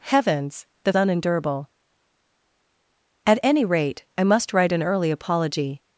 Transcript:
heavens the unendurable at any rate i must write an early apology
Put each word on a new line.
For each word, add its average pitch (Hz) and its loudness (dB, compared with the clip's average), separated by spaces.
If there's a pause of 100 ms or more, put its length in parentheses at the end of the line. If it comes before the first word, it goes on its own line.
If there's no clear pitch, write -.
heavens 156 -2 (180)
the 196 2
unendurable 170 0 (1600)
at 214 4
any 214 2
rate 165 -2 (120)
i 185 0
must 208 2
write 180 2
an 170 0
early 175 0
apology 147 -4 (140)